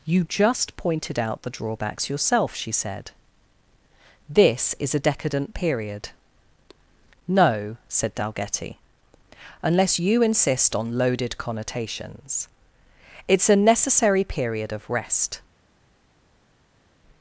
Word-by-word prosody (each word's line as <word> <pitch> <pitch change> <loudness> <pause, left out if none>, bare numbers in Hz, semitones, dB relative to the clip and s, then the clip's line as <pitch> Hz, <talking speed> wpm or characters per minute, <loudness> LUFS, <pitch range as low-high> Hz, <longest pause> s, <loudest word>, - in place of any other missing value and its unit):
"You 175 +3 +1
just 210 +8 +1
pointed 160 -7 -3
out 110 -2 -4
the - - -6
drawbacks 110 -3 -5
yourself," 170 - +1
she 110 - -6
said. - - -3 1.2
"This 145 - +4
is 145 0 -2
a - - +2
decadent 145 +3 -2
period." 110 - -4 1.2
"No," 120 - +2
said - - -1
Dalgetty. 105 -1 -5 0.9
"Unless 185 +1 +3
you 210 +7 +2
insist 190 - +4
on 115 +3 -4
loaded 125 -1 -1
connotations. 115 0 -6 0.8
It's 190 +1 +4
a 205 - +7
necessary 220 -2 +5
period 115 - -5
of 105 - -12
rest. - - -1
140 Hz, 100 wpm, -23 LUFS, 115-190 Hz, 1.2 s, a